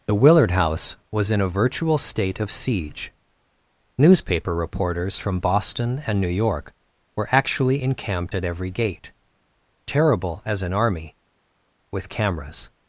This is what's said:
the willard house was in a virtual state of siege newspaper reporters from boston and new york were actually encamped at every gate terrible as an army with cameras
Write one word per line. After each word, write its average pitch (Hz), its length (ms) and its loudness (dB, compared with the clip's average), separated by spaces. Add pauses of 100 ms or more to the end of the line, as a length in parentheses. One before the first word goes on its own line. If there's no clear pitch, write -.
the 104 80 2
willard 131 360 6
house 82 460 -2 (140)
was 104 180 0
in 104 120 2
a 95 60 2
virtual 127 500 0
state 95 420 -2
of 104 120 -4
siege - 640 -4 (880)
newspaper 127 560 4
reporters 87 640 -4
from 92 200 -2
boston 110 680 -2
and 104 120 0
new 92 80 0
york 90 460 -2 (420)
were 107 160 -4
actually 135 520 0
encamped 98 520 -4
at 92 120 -2
every 90 260 -4
gate 104 400 -4 (760)
terrible 98 580 2
as 101 180 -2
an 90 100 -2
army 95 420 0 (760)
with 98 160 -6
cameras 82 600 -4 (180)